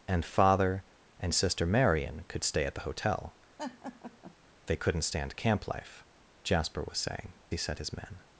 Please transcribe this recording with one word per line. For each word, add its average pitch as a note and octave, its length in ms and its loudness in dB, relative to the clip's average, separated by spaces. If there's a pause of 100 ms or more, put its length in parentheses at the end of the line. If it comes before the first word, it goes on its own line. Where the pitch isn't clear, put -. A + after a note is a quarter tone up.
"And F2+ 180 2
Father F#2+ 580 6 (360)
and F2+ 140 -2
Sister - 320 2
Marian E2+ 640 2
could - 160 -6
stay D2+ 220 0
at D2 100 -4
the - 60 -6
hotel, - 540 -4 (1300)
they D#2+ 100 0
couldn't E2 280 0
stand D2 320 -4
camp G#2+ 320 2
life," - 360 -10 (400)
Jasper - 400 0
was - 140 -8
saying, - 360 -6 (160)
he E2 80 -2
set - 220 -4
his - 180 -8
men. - 260 -12 (180)